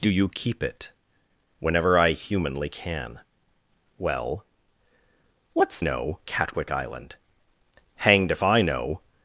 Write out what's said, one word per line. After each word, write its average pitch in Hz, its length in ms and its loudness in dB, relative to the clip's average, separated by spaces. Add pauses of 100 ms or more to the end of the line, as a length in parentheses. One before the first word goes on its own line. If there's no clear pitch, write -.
"Do 107 80 4
you 95 200 2
keep - 340 -6
it?" - 300 -8 (640)
"Whenever 85 360 4
I 85 180 6
humanly 73 560 -4
can. 65 500 -10 (800)
Well?" 71 480 -4 (1040)
"What's - 260 0
know 69 440 -4
Catwick - 480 -4
Island?" 65 440 -8 (800)
"Hanged 98 360 4
if 82 120 -2
I 107 180 4
know!" 73 400 -2 (240)